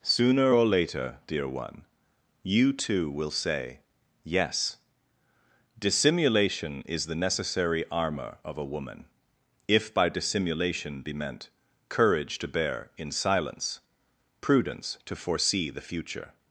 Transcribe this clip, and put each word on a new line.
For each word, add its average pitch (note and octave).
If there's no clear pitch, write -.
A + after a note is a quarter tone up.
Sooner C3
or A#2+
later, D#2
dear C#2+
one, B1
you A#2
too G2
will D2+
say, C2+
"Yes! E2
dissimulation G#2
is D#2
the D#2+
necessary E2+
armor D2+
of D2+
a D2
woman, C#2
if G#2
by F2+
dissimulation E2+
be D2
meant D2
courage F#2
to E2+
bear C#2+
in D2
silence, -
prudence G#2+
to F#2+
foresee E2
the C2+
future." -